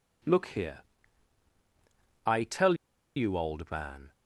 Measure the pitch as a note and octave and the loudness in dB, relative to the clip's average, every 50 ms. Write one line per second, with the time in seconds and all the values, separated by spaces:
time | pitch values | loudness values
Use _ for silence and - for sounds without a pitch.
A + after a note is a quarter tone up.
0 | _ _ _ _ _ D3+ F3 F3+ - - - G#2+ F2 D2+ C2+ - _ _ _ _ | _ _ _ _ _ 2 2 2 2 -2 -6 -6 -6 -6 -8 -12 _ _ _ _
1 | _ _ _ _ _ _ _ _ _ _ _ _ _ _ _ _ _ _ _ _ | _ _ _ _ _ _ _ _ _ _ _ _ _ _ _ _ _ _ _ _
2 | _ _ _ _ _ A2+ A2+ A2+ A#2 - - - F#3 F#3+ F3 - _ _ _ _ | _ _ _ _ _ 2 2 2 0 -4 0 2 4 4 4 2 _ _ _ _
3 | _ _ _ C#3+ A#2 G#2 F#2 F2 E2 D#2 D#2 D#2 E2 - E2 D#2 D2+ C#2+ C#2 C#2 | _ _ _ -2 0 0 0 0 -2 -2 -4 -6 -8 -8 -6 -6 -6 -8 -12 -14
4 | C2+ C2+ _ _ _ | -18 -20 _ _ _